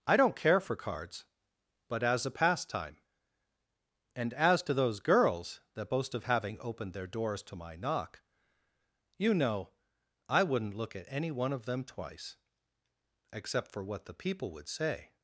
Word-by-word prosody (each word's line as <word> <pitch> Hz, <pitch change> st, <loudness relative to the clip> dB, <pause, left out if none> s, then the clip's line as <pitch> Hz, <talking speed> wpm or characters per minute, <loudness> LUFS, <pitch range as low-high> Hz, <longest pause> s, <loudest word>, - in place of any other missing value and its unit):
I -, -, +8 dB
don't -, -, +7 dB
care -, -, +6 dB
for -, -, -4 dB
cards -, -, -8 dB, 0.6 s
but 115 Hz, 0 st, -3 dB
as 120 Hz, +1 st, +3 dB
a 135 Hz, -, -2 dB
pastime; 170 Hz, -1 st, +1 dB, 1.2 s
and 120 Hz, -1 st, -3 dB
as 170 Hz, +6 st, +6 dB
to 150 Hz, -, 0 dB
those 125 Hz, -7 st, +1 dB
girls 85 Hz, -1 st, +4 dB
that -, -, -8 dB
boast 130 Hz, 0 st, -1 dB
of 120 Hz, -, -4 dB
having 115 Hz, -4 st, +1 dB
opened 115 Hz, -6 st, -7 dB
their 95 Hz, -2 st, -7 dB
doors 105 Hz, 0 st, -3 dB
to 100 Hz, -, -14 dB
my 85 Hz, -2 st, -12 dB
knock, 80 Hz, -, -4 dB, 1.0 s
you 220 Hz, +3 st, +4 dB
know 110 Hz, -, +1 dB, 0.6 s
I 165 Hz, +9 st, +6 dB
wouldn't 120 Hz, -, 0 dB
look 110 Hz, -1 st, -6 dB
at 90 Hz, -, -10 dB
any 150 Hz, +4 st, -3 dB
one 130 Hz, -1 st, -1 dB
of 125 Hz, -5 st, -6 dB
them 125 Hz, +1 st, -3 dB
twice -, -, -11 dB, 1.0 s
except -, -, -3 dB
for 100 Hz, -, -7 dB
what 100 Hz, 0 st, -8 dB
the -, -, -13 dB
people 190 Hz, +1 st, -4 dB
would -, -, -14 dB
say. 155 Hz, -1 st, -3 dB
120 Hz, 165 wpm, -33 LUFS, 105-140 Hz, 1.2 s, I